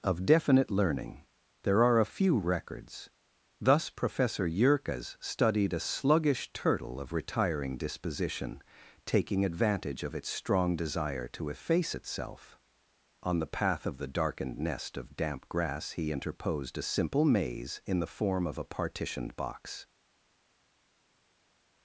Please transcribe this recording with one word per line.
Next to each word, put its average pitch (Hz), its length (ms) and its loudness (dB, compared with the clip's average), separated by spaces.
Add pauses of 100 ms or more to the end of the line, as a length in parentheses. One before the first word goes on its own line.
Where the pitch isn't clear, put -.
Of 92 220 0
definite 139 460 6
learning 73 540 0 (360)
there 101 220 4
are 120 160 6
a 107 80 4
few 180 320 2
records. 82 720 -4 (480)
Thus 135 320 4
Professor 117 560 0
Yerkes 90 720 0
studied 104 540 2
a 85 60 -2
sluggish 147 760 0
turtle 67 460 -2
of 71 140 -6
retiring 76 640 -2
disposition, 76 880 -4 (420)
taking 98 400 2
advantage 90 560 0
of 73 140 -6
its 73 120 -4
strong 90 480 2
desire 76 580 -2
to 76 160 -4
efface 165 460 -2
itself. - 640 -10 (680)
On 87 160 2
the 78 140 -4
path 95 320 0
of 69 120 -2
the 67 100 -4
darkened 67 500 -2
nest 73 380 -4
of 64 220 -10
damp 76 320 -4
grass 78 420 -4
he 76 220 -2
interposed 73 640 -4
a 76 40 -4
simple 139 440 0
maze 65 580 0
in 90 160 0
the 82 140 -4
form 92 320 0
of 71 120 -4
a 71 60 -4
partitioned 73 720 -6
box. - 500 -8 (2000)